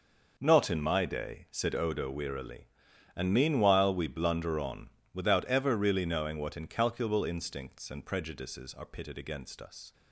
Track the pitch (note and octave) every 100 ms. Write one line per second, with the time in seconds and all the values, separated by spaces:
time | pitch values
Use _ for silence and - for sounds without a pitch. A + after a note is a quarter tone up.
0 | _ _ _ _ C#3+ D#3+ - E2 D2+ F#2+
1 | E2 B1 A1 A1+ E2 - E2+ C#2 E2 D2
2 | C2+ C#2 C#2+ C2+ B1 B1 - _ _ -
3 | - - F#2 G#2+ D#3 C#3+ G2+ F#2+ G2 F2+
4 | D#2 D2+ E2+ E2 E2 D#2 C#2 G#1+ A1+ _
5 | _ F2+ F#2 F#2+ - C3 C3+ A2 G2+ F#2+
6 | F2 D#2+ D#2 D#2 D2 - D#2 - A#2 -
7 | A2+ G#2+ F2+ F2 - D2 C2 - - C#2+
8 | - F#2+ D#2+ D#2 C2 - C2 - - -
9 | D2 C#2+ C#2 D2 B1+ - - - - _
10 | _